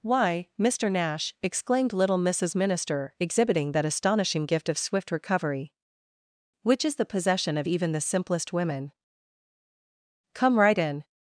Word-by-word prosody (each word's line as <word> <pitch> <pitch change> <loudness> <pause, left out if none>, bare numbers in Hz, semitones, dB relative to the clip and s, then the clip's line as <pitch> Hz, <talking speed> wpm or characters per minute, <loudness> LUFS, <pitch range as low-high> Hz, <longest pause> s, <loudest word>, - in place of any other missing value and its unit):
"Why, 220 -8 +1
Mister 225 0 +1
Nash," 165 -5 -1
exclaimed 250 +6 0
little 190 0 +2
Missus 180 -1 0
Minister, 170 -7 -1
exhibiting 170 -5 +1
that 155 -1 +1
astonishing 175 0 +1
gift 165 0 -1
of 160 - 0
swift 195 -2 -2
recovery 155 -4 -2 0.9
which 255 +5 +3
is 300 -2 -1
the 230 - 0
possession 185 -5 0
of 150 +3 -2
even 175 0 0
the 155 -1 -2
simplest 180 +1 -1
women, 155 -6 -3 1.4
"come 255 -3 +3
right 205 0 +7
in." 150 -3 -2
180 Hz, 140 wpm, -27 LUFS, 155-200 Hz, 1.4 s, right